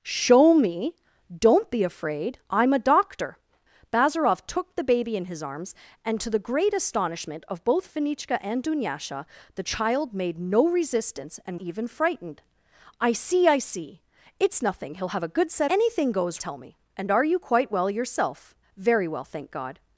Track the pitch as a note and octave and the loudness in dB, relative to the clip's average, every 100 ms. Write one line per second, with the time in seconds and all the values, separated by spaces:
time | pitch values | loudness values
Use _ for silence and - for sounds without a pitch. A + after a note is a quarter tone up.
0 | - - - B3 D#4+ E4 G#3 E3+ C4+ - | -8 -4 6 8 8 8 4 -2 -8 -10
1 | _ _ _ F3 A3 E4+ A4+ A#3 F3+ - | _ _ _ 2 6 6 2 -2 -2 -4
2 | D#3 D3+ F#3 - _ G3 B3+ C#4 C4 D#4 | -6 -4 -6 -10 _ 0 2 2 4 2
3 | G4+ - D3 - _ _ _ _ _ A3+ | 2 -6 -10 -10 _ _ _ _ _ 0
4 | C#4+ E4 C4+ F3+ - F4 F4+ - B3+ A#3+ | 2 2 0 0 -2 -6 -6 -6 0 0
5 | A#3 G#3 F3+ E3 D3 C#3+ F#3+ - - _ | 0 -4 -6 -8 -10 -10 -12 -14 -20 _
6 | A3+ A3 A#3 G#3 F#3+ C4+ G4+ G4+ - A3+ | -6 -4 -2 -4 -2 0 0 0 -2 -2
7 | F3 E3 - D3+ - F3 - E4 - D#4 | -2 -4 -10 -12 -10 -4 0 0 -2 -4
8 | D4 D4 - B3+ G3+ A#3+ C#4 D#4 G3 C#3 | -4 -4 -6 -6 -4 -4 -2 -2 -4 -6
9 | - C#3 D3+ - - - F#3 - A3 B3+ | -8 -12 -12 -20 -14 -10 -8 -2 -2 -2
10 | D4 G3 F3+ E3 F3+ G3+ E4 F4 D#4+ A#3 | -4 -4 -6 -4 0 2 4 2 0 -2
11 | - - C#3+ - - F3 F3+ F3+ A#3 - | -2 -6 -10 -10 -8 -8 -8 -8 -8 -2
12 | D#4+ D4+ F3 D3 _ _ _ _ - _ | -2 -2 -12 -14 _ _ _ _ -20 _
13 | A#3+ A#3 - F4+ F4 C#4 - F#3 D3 F#3+ | 0 2 2 4 4 4 0 -2 -8 -16
14 | _ _ - _ F#4+ - A3 - C3+ F3 | _ _ -20 _ 0 2 0 -4 -12 -8
15 | F#3 G3 E3 D#4 E4+ - C#4+ F#4+ A4+ G4+ | -6 -4 -2 0 0 2 2 2 2 0
16 | C#4 G3 F3 E3 F3+ C#3+ B2 _ _ - | 0 0 -2 -4 -10 -12 -16 _ _ -8
17 | G3 G#3 D4+ F4 - A#3+ A#3 G3 F#3+ G#3 | 0 2 2 0 2 0 2 0 0 -2
18 | B3+ - D#3+ C#3+ - _ _ - G3 A3+ | -4 -2 -2 -4 -20 _ _ -4 0 2
19 | E3+ C#3+ C#3 D#3 C3+ D3 C3 E3 _ | 0 -6 -8 -12 -10 -8 -8 -12 _